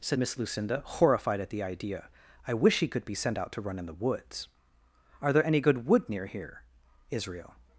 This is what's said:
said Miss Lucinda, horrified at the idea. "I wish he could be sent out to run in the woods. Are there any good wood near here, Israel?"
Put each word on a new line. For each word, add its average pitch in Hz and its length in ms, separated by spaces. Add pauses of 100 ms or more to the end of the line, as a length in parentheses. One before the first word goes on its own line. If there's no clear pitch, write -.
said - 180
Miss 123 220
Lucinda, 110 460
horrified 113 560
at 95 100
the 104 120
idea. 92 460 (380)
"I 123 80
wish 139 240
he 147 100
could - 160
be 104 100
sent 113 220
out 92 160
to - 80
run 95 180
in 87 80
the 82 60
woods. - 560 (720)
Are 143 120
there 151 120
any 156 160
good 127 240
wood 226 260
near 98 180
here, 101 400 (460)
Israel?" 92 440 (240)